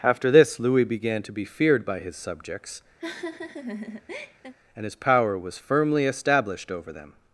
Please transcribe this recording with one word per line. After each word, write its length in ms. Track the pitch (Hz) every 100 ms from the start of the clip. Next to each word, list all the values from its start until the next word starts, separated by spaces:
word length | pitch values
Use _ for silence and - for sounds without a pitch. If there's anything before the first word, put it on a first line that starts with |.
After 280 | 123 123 131
this 280 | 147 143 -
Louis 240 | 120 131
began 380 | 117 113 113 110
to 100 | 104
be 120 | 107
feared 400 | 98 - 156 131
by 160 | 101 92
his 160 | 90 -
subjects, 680 | - 82 - 92 - - _ _ 330 - 339 320 330 302 247 220 214 214 - 523 571 _ 262 - _
and 100 | -
his 120 | 107 -
power 420 | - 127 110 95
was 220 | 90 -
firmly 480 | - 143 151 151
established 680 | 135 131 143 143 104 90 -
over 220 | 90 82
them. 220 | 78 73 _ _